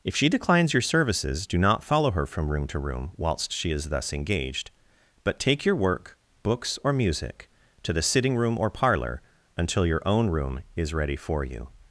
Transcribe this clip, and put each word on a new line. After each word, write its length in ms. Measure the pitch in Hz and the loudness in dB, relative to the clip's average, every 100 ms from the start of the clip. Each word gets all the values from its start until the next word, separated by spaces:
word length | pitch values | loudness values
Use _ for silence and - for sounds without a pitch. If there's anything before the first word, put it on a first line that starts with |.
If 120 | - | -4
she 140 | - 147 | 0 2
declines 440 | 233 - 175 165 | 2 4 4 4
your 80 | 131 | 2
services, 640 | - 165 135 92 73 69 | 2 2 2 0 -2 -4
do 120 | 98 87 | -2 2
not 260 | 98 107 | 4 2
follow 280 | - 151 143 | 2 2 2
her 140 | 87 | 0
from 240 | 69 - 76 | -2 -4 -2
room 180 | 73 71 | -2 -2
to 120 | 73 | -4
room 320 | 69 64 67 - | -4 -6 -8 -4
whilst 360 | 82 76 - | -2 -2 -4
she 180 | - 85 | -4 -2
is 180 | 73 73 | -4 -2
thus 220 | 73 - | -4 -4
engaged, 600 | 73 73 98 65 - - _ _ _ _ _ | -6 -2 -2 -2 -8 -12 _ _ _ _ _
but 160 | 101 - | -4 0
take 240 | 127 143 | 0 2
your 120 | 196 | 2
work, 420 | 180 92 90 - - _ _ | 2 2 0 -6 -20 _ _
books, 380 | 104 120 - - | -2 -2 -4 -2
or 80 | 143 | 0
music 580 | 135 104 76 - - - _ _ _ | 2 2 0 -6 -12 -20 _ _ _
to 100 | - | -2
the 80 | 80 | 0
sitting 340 | - 135 131 | 2 2 2
room 220 | 120 117 117 | 2 0 0
or 120 | 110 | -2
parlor, 520 | - 131 90 60 60 _ _ _ - | 2 2 2 -2 -8 _ _ _ -2
until 280 | 85 - | 0 2
your 160 | 85 80 | 2 2
own 240 | 95 107 113 | 2 2 2
room 320 | 80 67 65 - | 0 -2 -6 -8
is 180 | - 78 | -4 -2
ready 220 | 80 71 | 0 -2
for 280 | 69 - 78 | -4 -2 -2
you. 240 | 65 60 60 - - | -2 -8 -12 -18 -20